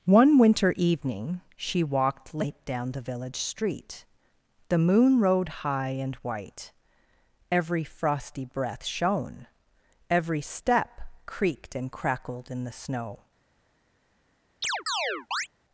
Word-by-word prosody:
One 245 +10 +9
winter 220 -5 +7
evening 165 - -1
she 175 -2 -1
walked 135 -2 -1
late 145 -2 -5
down 125 -1 -4
the 135 -3 -8
village 125 +1 -7
street. 200 -7 -4 0.6
The 175 - +3
moon 230 +10 +6
rode 185 -5 +2
high 135 -2 -2
and 135 0 -5
white. 110 -5 -8 0.8
Every 175 -1 +1
frosty 145 -2 -3
breath 130 -1 -5
shone, - - -2 0.6
every 165 -3 +1
step 240 - 0 0.3
creaked 175 - -3
and 130 0 -5
crackled 125 -1 -4
in 125 -1 -6
the 125 - -7
snow. 115 -4 -8
145 Hz, 105 wpm, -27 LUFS, 130-180 Hz, 0.8 s, One